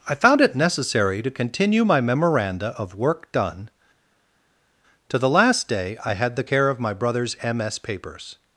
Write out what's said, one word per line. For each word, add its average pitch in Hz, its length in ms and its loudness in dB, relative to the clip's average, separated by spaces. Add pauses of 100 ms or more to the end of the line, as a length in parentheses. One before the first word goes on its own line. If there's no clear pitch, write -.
I 147 80 -2
found 269 260 6
it 247 140 4
necessary 120 640 0
to 127 80 -4
continue 202 560 0
my 160 160 4
memoranda 120 760 0
of 92 160 -6
"work 139 380 -2
done" 98 360 -2 (1400)
to - 100 -2
the 131 100 2
last 220 400 2
day 98 360 -4
I 107 100 -2
had 117 200 -2
the 131 100 -2
care 139 280 2
of 120 100 -4
my 110 140 -2
brother's 120 480 -2
M 117 180 -2
S. 107 180 -4
papers. - 600 -10 (180)